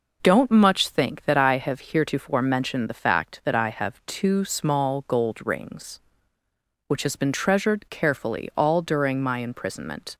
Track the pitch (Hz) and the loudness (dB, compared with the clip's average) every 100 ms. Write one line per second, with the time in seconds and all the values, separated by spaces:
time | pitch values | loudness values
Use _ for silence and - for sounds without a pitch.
0 | _ _ 185 202 269 220 202 190 - - | _ _ 6 6 6 6 6 4 -2 0
1 | 131 156 - 147 135 131 143 131 - 160 | -2 -2 0 4 4 2 -2 -6 -2 -2
2 | 147 143 - 131 131 127 127 131 110 - | 0 -4 -2 0 2 0 -2 -4 -6 -2
3 | 120 87 - - - 120 110 - 104 - | 0 0 -2 -6 -2 0 -2 -4 -8 -6
4 | - - 196 196 196 - 151 143 135 139 | -14 -2 0 0 -2 -4 0 0 0 -4
5 | - 123 117 107 - 69 - - - - | -2 0 0 -4 -6 -6 -8 -16 -16 -18
6 | _ _ _ _ _ _ _ _ _ 143 | _ _ _ _ _ _ _ _ _ -4
7 | 147 - 139 135 - 196 214 214 - - | -2 -2 -2 0 0 2 0 -2 -6 -2
8 | 156 135 113 92 - - 147 170 170 151 | -2 0 -6 -6 -6 0 2 2 0 -2
9 | 139 135 135 123 120 123 92 - 73 71 | 0 -2 -2 -4 -6 -6 -8 -8 -10 -12
10 | - | -12